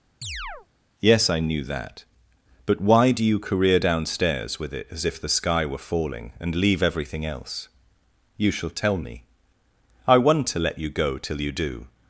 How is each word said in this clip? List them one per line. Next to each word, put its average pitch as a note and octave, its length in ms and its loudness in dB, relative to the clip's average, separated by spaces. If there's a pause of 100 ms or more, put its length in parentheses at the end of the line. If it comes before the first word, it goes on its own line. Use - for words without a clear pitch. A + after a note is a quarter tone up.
(1000)
"Yes, A2 280 4
I E2 100 0
knew D#2 260 -2
that; C2 400 -10 (600)
but - 160 0
why A2+ 300 6
do A2 120 0
you G#2+ 160 2
career F#2 400 2
downstairs E2 800 0
with C#2+ 160 -6
it B1+ 160 -8
as D#2+ 140 -8
if E2 160 -2
the - 80 -10
sky E2 380 0
were C#2 120 -6
falling, C2 640 -4
and E2+ 160 -4
leave F#2 260 4
everything D#2+ 440 -2
else? - 420 -10 (680)
You G2+ 120 2
shall E2 200 -4
tell G2+ 280 -2
me! A#1+ 260 -10 (840)
I B2+ 100 8
want C#3+ 300 4
to - 120 -4
let E2 180 0
you D#2 120 -4
go C#2+ 280 0
till D2 240 -6
you C#2+ 100 -2
do." C2+ 360 -6 (220)